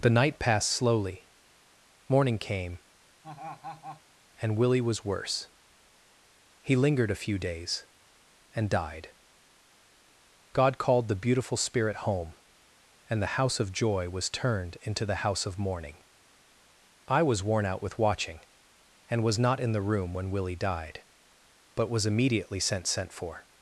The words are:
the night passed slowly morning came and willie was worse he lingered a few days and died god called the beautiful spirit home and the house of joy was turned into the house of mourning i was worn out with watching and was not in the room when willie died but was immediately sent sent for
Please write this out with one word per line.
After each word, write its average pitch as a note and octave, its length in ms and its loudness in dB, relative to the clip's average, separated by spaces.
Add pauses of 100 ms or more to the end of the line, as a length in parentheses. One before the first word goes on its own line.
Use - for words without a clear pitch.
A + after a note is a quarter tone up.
the B2 80 6
night B2 300 4
passed G#2+ 300 2
slowly G#2+ 600 0 (800)
morning C3 300 4
came F2+ 400 -6 (1600)
and A2 140 0
willie B2 260 4
was A#2 220 -2
worse - 460 -4 (1120)
he C3+ 160 2
lingered B2+ 340 4
a - 140 -4
few G2+ 140 -2
days F2 480 -6 (680)
and G#2+ 160 0
died D#2+ 380 -2 (1400)
god C3 260 4
called B2 300 2
the G2 160 0
beautiful B2 320 0
spirit A2 500 -2
home F2 280 -2 (760)
and A2 120 0
the F#2+ 140 -2
house C3 240 0
of G2 140 -2
joy F#2+ 360 0
was F2+ 200 -6
turned F#2+ 540 -2
into G#2+ 220 -4
the G2 220 -2
house G2 180 0
of F#2+ 140 -6
mourning E2+ 460 -6 (1040)
i C3+ 120 4
was A#2 220 2
worn G#2+ 220 2
out F#2 180 -2
with G2 160 -6
watching G2 400 0 (720)
and A#2 140 0
was A2+ 120 2
not B2 220 2
in A#2 140 0
the G#2 100 0
room G2 300 0
when F#2 180 -4
willie F#2 320 -4
died E2 400 -4 (720)
but A2+ 160 0
was A2 160 0
immediately G#2+ 540 2
sent F#2+ 260 -2
sent F#2 240 -4
for - 380 -10 (120)